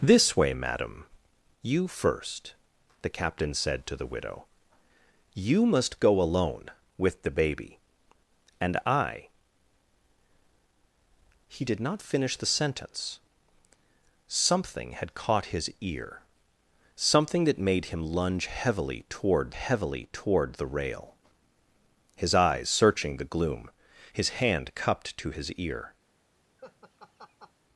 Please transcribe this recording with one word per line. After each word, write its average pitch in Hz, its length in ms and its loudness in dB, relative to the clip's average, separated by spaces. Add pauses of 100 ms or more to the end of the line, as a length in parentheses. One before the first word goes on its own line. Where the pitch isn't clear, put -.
"This 226 320 8
way, 71 200 4
madam 62 500 -6 (560)
you 160 260 0
first" - 680 -4 (480)
the - 60 -4
Captain 80 440 -4
said 67 320 -4
to 71 100 -8
the 67 120 -8
widow. 57 400 -10 (880)
"You 143 320 2
must 143 320 2
go 104 200 8
alone 82 520 0 (260)
with 92 240 2
the - 80 -4
baby, 76 500 -2 (800)
and 90 240 0
I" 113 460 -2 (2250)
He - 160 -8
did 113 160 -2
not 160 220 -4
finish 135 340 -2
the - 120 -6
sentence. - 720 -4 (1080)
Something - 680 -2
had - 200 -10
caught - 400 0
his 82 160 -4 (120)
ear 80 420 -8 (720)
something 156 480 2
that 151 160 2
made 95 260 2
him 82 160 -6
lunge 90 460 0
heavily 73 600 -4
toward 76 460 0
heavily 71 580 -4
toward 80 440 0
the 71 120 -4
rail, 65 500 -6 (960)
his 90 180 0
eyes 80 360 4
searching 78 480 4
the 69 140 -8
gloom, 73 380 -2 (440)
his 98 160 -2 (160)
hand 90 300 0
cupped - 420 -2
to - 140 -6
his 76 220 -8
ear. 67 420 -8 (1800)